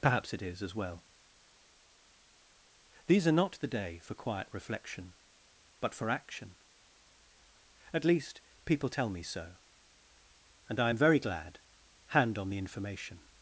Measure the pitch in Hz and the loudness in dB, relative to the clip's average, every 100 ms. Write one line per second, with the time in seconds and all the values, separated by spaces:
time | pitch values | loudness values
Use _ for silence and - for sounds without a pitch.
0 | 143 123 - 87 95 90 98 104 92 85 | 4 4 0 -6 -6 -6 -6 -4 -6 -8
1 | - - - _ _ - _ _ _ _ | -16 -20 -20 _ _ -20 _ _ _ _
2 | _ _ _ - - - _ _ - - | _ _ _ -20 -20 -20 _ _ -20 -14
3 | - 196 165 160 185 - 131 117 92 85 | 4 6 6 4 2 -2 -4 -4 -4 -8
4 | - 107 - 101 - 98 - 107 - - | -10 -8 -4 -4 -6 -10 -8 -8 -8 -12
5 | 90 - _ _ _ _ - _ 117 - | -14 -18 _ _ _ _ -20 _ -6 -4
6 | 113 135 - - 95 92 _ _ _ _ | -4 -4 -6 -14 -14 -18 _ _ _ _
7 | _ _ _ - - - - - - 165 | _ _ _ -20 -20 -20 -20 -20 -6 0
8 | 160 175 - - - - - 151 127 - | 4 2 0 -16 -20 -16 0 0 2 0
9 | 117 90 82 92 82 90 _ _ - - | -2 -2 -6 -8 -10 -18 _ _ -20 -20
10 | _ - - - _ _ - 117 117 117 | _ -20 -20 -20 _ _ -6 0 2 6
11 | 151 151 113 85 82 - - - - - | 6 6 2 -4 -8 -18 -20 -20 -20 -20
12 | - 156 117 104 98 98 95 - 101 95 | 2 2 4 0 -2 -4 -6 -6 -8 -8
13 | - 87 - - | -12 -14 -20 -20